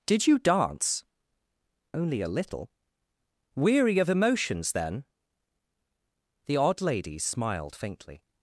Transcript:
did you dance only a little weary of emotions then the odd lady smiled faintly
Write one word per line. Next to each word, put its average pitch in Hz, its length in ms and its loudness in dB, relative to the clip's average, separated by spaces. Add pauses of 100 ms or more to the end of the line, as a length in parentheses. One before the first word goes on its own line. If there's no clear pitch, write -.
did 214 220 2
you 302 120 6
dance 135 640 0 (880)
only 151 280 -2
a 85 80 -2
little 90 420 -6 (840)
weary 220 440 2
of 180 100 2
emotions 190 640 0
then 87 320 -2 (1400)
the 143 120 -2
odd 151 240 2
lady 92 380 -4
smiled 92 560 -4
faintly - 500 -10 (200)